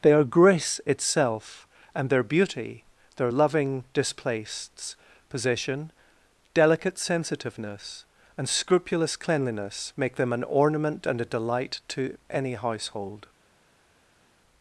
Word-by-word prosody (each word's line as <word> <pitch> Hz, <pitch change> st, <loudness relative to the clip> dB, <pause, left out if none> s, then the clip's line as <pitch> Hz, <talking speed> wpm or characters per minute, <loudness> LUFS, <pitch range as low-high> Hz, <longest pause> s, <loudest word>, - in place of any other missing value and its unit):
They 150 Hz, -, +9 dB
are 150 Hz, 0 st, +7 dB
grace 170 Hz, +4 st, +6 dB
itself, 135 Hz, -5 st, 0 dB, 0.3 s
and 135 Hz, -2 st, -3 dB
their 130 Hz, -2 st, +4 dB
beauty, 125 Hz, -, -1 dB, 0.3 s
their 125 Hz, -3 st, 0 dB
loving 140 Hz, -1 st, +2 dB
displaced 120 Hz, -6 st, -4 dB, 0.3 s
position, 135 Hz, +5 st, -2 dB, 0.6 s
delicate 165 Hz, +3 st, +4 dB
sensitiveness, 120 Hz, -, -5 dB, 0.3 s
and -, -, -5 dB
scrupulous 175 Hz, -3 st, +2 dB
cleanliness 120 Hz, -, -3 dB
make 130 Hz, -2 st, -2 dB
them 125 Hz, -, 0 dB
an 120 Hz, +1 st, -2 dB
ornament 150 Hz, +2 st, +1 dB
and 120 Hz, -, -1 dB
a 120 Hz, -, -2 dB
delight 120 Hz, +2 st, -3 dB
to 135 Hz, -1 st, -5 dB
any 130 Hz, -2 st, -3 dB
household. 105 Hz, -3 st, -6 dB
135 Hz, 105 wpm, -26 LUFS, 120-155 Hz, 0.6 s, They